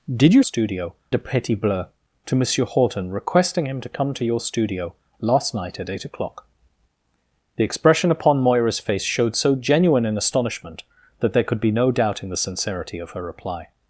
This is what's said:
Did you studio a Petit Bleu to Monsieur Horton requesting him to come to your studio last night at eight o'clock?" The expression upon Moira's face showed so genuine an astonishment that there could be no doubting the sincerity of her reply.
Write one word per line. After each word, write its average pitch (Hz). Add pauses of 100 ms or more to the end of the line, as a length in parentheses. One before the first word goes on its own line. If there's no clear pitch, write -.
(120)
Did 135
you 269
studio 101 (200)
a 120
Petit 123
Bleu 98 (420)
to -
Monsieur 127
Horton 104
requesting 175
him 135
to 123
come 139
to 127
your 117
studio 95 (260)
last 120
night 90
at -
eight 98
o'clock?" - (1080)
The 113
expression 160
upon 147
Moira's 120
face 98
showed 117
so 139
genuine 143
an 107
astonishment 104 (380)
that 113
there 117
could 107
be 110
no 123
doubting 107
the 90
sincerity 90
of 85
her 90
reply. 85 (220)